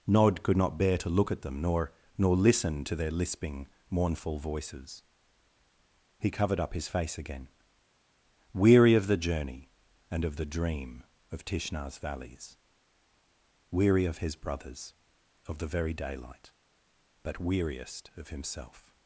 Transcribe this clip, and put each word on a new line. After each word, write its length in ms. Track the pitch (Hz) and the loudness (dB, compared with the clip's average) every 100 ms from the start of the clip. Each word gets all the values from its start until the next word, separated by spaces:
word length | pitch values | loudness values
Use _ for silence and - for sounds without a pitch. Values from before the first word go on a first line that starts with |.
| - | 4
Nod 360 | 107 107 90 | 6 6 4
could 140 | - 95 | 2 2
not 200 | 92 78 | 2 2
bear 200 | 95 90 | 2 2
to 120 | 87 | 2
look 220 | 87 101 | 2 2
at 100 | - | -2
them 200 | - 67 | -6 -4
nor 320 | 85 85 78 _ _ - | 0 0 -2 _ _ 0
nor 180 | 95 | 2
listen 480 | 90 104 117 90 73 | 6 6 4 0 -4
to 120 | - | -6
their 140 | 78 78 | -4 -4
lisping, 580 | 82 87 - 80 69 69 _ _ | -2 -4 -6 -8 -10 -12 _ _
mournful 480 | 90 87 80 82 78 | -2 0 -2 -4 -6
voices. 640 | 78 76 - 69 65 - _ _ _ _ _ _ _ _ _ _ _ _ | -6 -6 -8 -14 -16 -20 _ _ _ _ _ _ _ _ _ _ _ _
He 120 | 104 | -4
covered 300 | - 101 92 | 0 0 0
up 140 | 78 | -2
his 140 | 82 - | -6 -4
face 300 | 92 80 - | -4 -4 -8
again, 300 | 73 67 65 _ _ _ _ _ _ _ _ _ _ | -10 -12 -14 _ _ _ _ _ _ _ _ _ _
weary 420 | 92 104 120 120 | 4 8 10 10
of 120 | 113 98 | 6 4
the 100 | 98 | 0
journey 540 | 85 80 69 65 - _ _ _ _ | 2 -2 -4 -10 -18 _ _ _ _
and 140 | 82 | -4
of 120 | 82 73 | -2 -4
the 100 | 78 | -6
dream 580 | 82 85 76 64 62 - _ _ | -2 -2 -2 -8 -14 -20 _ _
of 160 | 82 - | -14 -6
Tishnar's 520 | 85 - 78 71 - | -6 -6 -8 -8 -8
Valleys, 600 | 78 69 64 64 - - _ _ _ _ _ _ _ _ _ _ _ | -8 -8 -12 -16 -20 -20 _ _ _ _ _ _ _ _ _ _ _
weary 340 | 87 101 95 | 2 4 4
of 140 | 90 80 | 2 -2
his 180 | 85 - | -6 -6
brothers, 560 | - 71 65 65 - _ _ _ _ _ - | -8 -8 -10 -16 -18 _ _ _ _ _ -12
of 120 | 78 | -8
the 60 | 80 | -4
very 280 | 87 80 | -2 -2
daylight, 580 | 78 69 65 60 - - _ _ _ _ _ _ _ | -4 -8 -8 -12 -20 -20 _ _ _ _ _ _ _
but 180 | 80 73 | -10 -6
weariest 720 | 87 95 80 64 64 - - - | -2 0 -2 -6 -12 -16 -18 -18
of 100 | 78 | -12
himself. 680 | 76 69 - 65 - _ _ | -10 -10 -10 -14 -18 _ _